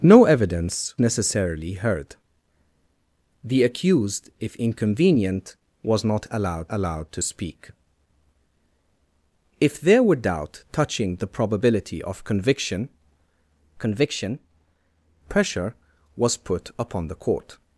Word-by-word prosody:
No 225 +8 +12
evidence 95 - +1
necessarily 100 -8 0
heard. 100 -8 -3 1.3
The 130 +1 +3
accused, 120 - +1
if 110 - -8
inconvenient, 110 - +1 0.3
was 110 0 +1
not 105 -1 -1
allowed 85 -6 -4
allowed 85 -7 -4
to - - -5
speak. - - -6 1.9
If 145 0 +2
there 210 +11 +7
were 185 -7 +5
doubt 90 - -5
touching 90 -1 -1
the 105 +3 -6
probability 105 -4 0
of 95 0 -9
conviction 110 +1 -1 0.9
conviction, 135 +3 -2 0.9
pressure 120 - 0 0.4
was 120 0 +2
put 95 -6 -6
upon 85 - -5
the - - -10
court. - - -4
110 Hz, 100 wpm, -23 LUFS, 95-125 Hz, 1.9 s, No